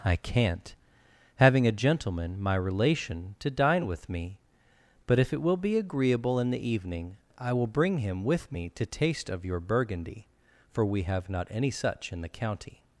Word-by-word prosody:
"I 90 - +3
can't, 95 0 0 0.6
having 130 -2 +8
a - - +6
gentleman, 100 - 0
my 95 -1 +1
relation, 95 - 0
to 145 - -3
dine 140 +6 +4
with 85 -3 -7
me; 90 +2 -7 0.7
but 125 0 +5
if 130 +2 +3
it 150 0 -3
will 180 +3 +3
be 205 +4 +1
agreeable 130 - +1
in 125 0 +1
the 125 - 0
evening, 90 -7 -5 0.2
I 125 0 -3
will 120 -1 +2
bring 160 - +2
him 95 -5 -4
with 165 +8 0
me 85 0 -7
to 115 - -4
taste 155 0 -1
of 95 0 -6
your 90 -1 -3
Burgundy: 105 0 -2 0.5
for 115 - +1
we 100 -2 0
have 95 +1 -3
not 90 -2 -4
any 125 +6 0
such 115 - -3
in 90 - -8
the 85 - -8
county." 105 -4 -7
110 Hz, 185 wpm, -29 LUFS, 90-130 Hz, 0.7 s, having